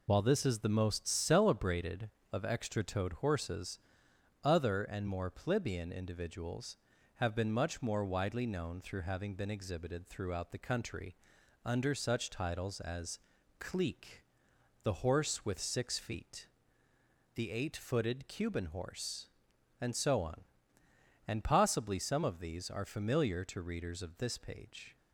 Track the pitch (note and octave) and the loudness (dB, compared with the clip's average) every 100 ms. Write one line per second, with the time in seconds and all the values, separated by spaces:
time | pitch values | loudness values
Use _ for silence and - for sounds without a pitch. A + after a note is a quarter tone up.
0 | - G2+ G#2 C#3+ C#3 A2 G#2+ G#2+ A2 G#2+ | 6 6 8 6 4 2 4 4 4 4
1 | - - - E3 G#3+ A#2+ G2 F2 F2 F2+ | 0 0 6 8 8 4 2 2 0 -6
2 | A2 _ _ G2 G#2 A#2 - A#2 - G#2+ | -8 _ _ -4 0 -2 0 -2 0 0
3 | F#2 D#2+ C#3 D3+ - F2+ F#2 - _ _ | 0 0 2 2 0 -4 -6 -12 _ _
4 | _ _ _ _ C#3 E3+ B2 G2 G#2 G#2 | _ _ _ _ 4 4 4 2 0 -2
5 | G2+ F#2 F#2 - - G#3+ D3 F2+ E2+ F#2 | -2 -2 -2 -4 0 0 0 -4 -4 -6
6 | F2+ F2 E2+ - E2+ G#2 - - _ _ | -6 -6 -6 -6 -6 -6 -10 -14 _ _
7 | _ - A#2+ A2 A2 A2 D#3+ - A#2+ G#2 | _ -2 0 2 2 2 0 0 0 0
8 | G2+ F#2 G2+ A#2 B2 F#2 E2+ F2+ - G2 | 2 0 0 0 -2 -2 -4 -6 -6 -4
9 | F2 F#2 G2+ F#2+ G2+ G#2 F#2 E2+ E2+ F2 | -2 -2 -4 -4 -4 -4 -4 -6 -4 -8
10 | F2+ - F#2 F2 F2 - - B2 A2 F#2 | -8 -6 -2 -2 -4 -10 -4 -2 -2 -8
11 | F#2 - - - _ _ A#2 B2 C3+ C3+ | -10 -14 -20 -20 _ _ -2 0 0 0
12 | - B2 - - F2+ F2 F#2+ - E2+ F2 | 0 0 -2 -2 -2 0 -4 -4 -6 -6
13 | E2+ - _ _ _ _ - F#3 D#3+ - | -6 -10 _ _ _ _ -6 0 0 -2
14 | - - _ _ _ _ _ _ - G2 | -16 -20 _ _ _ _ _ _ -2 2
15 | B2+ C#3+ D3 - G#2+ F#2 - - D#3+ - | 4 4 2 -2 -2 -4 -2 -2 -2 -6
16 | - A2+ - - - _ _ _ _ _ | -4 -8 -8 -18 -18 _ _ _ _ _
17 | _ _ _ - A2 A2+ D3+ - - A#2+ | _ _ _ -4 -2 -2 -4 -6 0 2
18 | A2+ C3 - - A3 D#3+ F2 F2+ F2+ - | 2 -2 -6 -4 0 0 -2 -4 -6 -6
19 | - - - _ _ _ _ _ B2 A#2 | -6 -8 -12 _ _ _ _ _ -4 0
20 | D3+ B2 D#2+ - - _ _ _ _ _ | 2 4 2 -6 -16 _ _ _ _ _
21 | _ _ - A2 - D#3 G#3 - G#2+ F#2+ | _ _ -4 -2 4 6 6 2 0 -2
22 | - C#3 D#3 E2+ E2+ E2 - G2+ G2+ G#2+ | 0 0 0 -2 -6 -6 -6 -4 -4 -2
23 | G#2 D3+ C3+ F2 F#2+ G2+ F2 E2+ E2+ F2 | 2 4 2 0 -4 -6 -4 -4 -4 -6
24 | F2 E2 B2 - - - - - - - | -8 -4 -4 -4 -8 -12 -14 -16 -18 -20
25 | _ | _